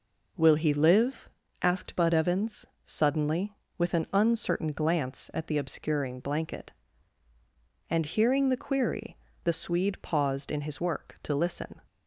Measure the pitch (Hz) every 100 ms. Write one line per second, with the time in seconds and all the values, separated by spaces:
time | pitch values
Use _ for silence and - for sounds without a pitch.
0 | _ _ _ - 160 156 151 147 156 202
1 | 247 - - _ _ _ 180 185 - -
2 | 170 160 160 185 214 - - _ - -
3 | 147 147 147 165 208 _ _ - 175 165
4 | - 196 220 233 - - 156 147 156 170
5 | 131 - - 160 - 151 135 - - 151
6 | 135 127 139 147 160 - - _ _ _
7 | _ _ _ _ _ _ _ _ _ 165
8 | 151 - 233 269 269 254 - 277 214 52
9 | - - _ _ - 165 - 175 190 190
10 | - 151 139 135 - 147 147 - 175 147
11 | - - - 143 175 - - - _ _